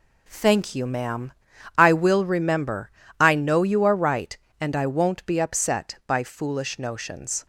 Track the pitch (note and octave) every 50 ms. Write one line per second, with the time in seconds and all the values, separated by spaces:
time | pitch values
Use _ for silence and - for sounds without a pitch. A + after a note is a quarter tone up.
0 | _ _ _ _ _ _ - - - G#3+ G#3 G#3 F3+ - - C3+ B2+ B2 B2+ B2
1 | B2 A#2+ A#2 A#2+ B2 C3 _ _ _ _ _ - - - _ - E3+ E3+ E3 D#3+
2 | E3+ F#3 F#3+ G3 F#3+ F3+ F#3 F3 E3 E3 D#3+ D#3+ D3 B2+ A2 G2 A2+ - _ _
3 | - - - _ D#3 D#3+ D#3 D3 D3 D3 D#3 E3 F#3 G3 G#3 G#3 G3+ G3+ G#3 F#3+
4 | E3+ D3+ C#3 A#2 F#2 - - _ _ _ _ _ D#3 D3 C#3+ C#3+ C#3 C3+ C3 D3+
5 | F3 F3+ F#3 - _ - F3 E3 D#3+ D#3+ - - - - C3 G2+ - - - _
6 | _ - C3+ B2+ B2+ - - - D#3 C#3+ C#3+ C3+ C3+ - - - C3 A#2+ A#2 A2
7 | - - G2+ - C3+ - - - -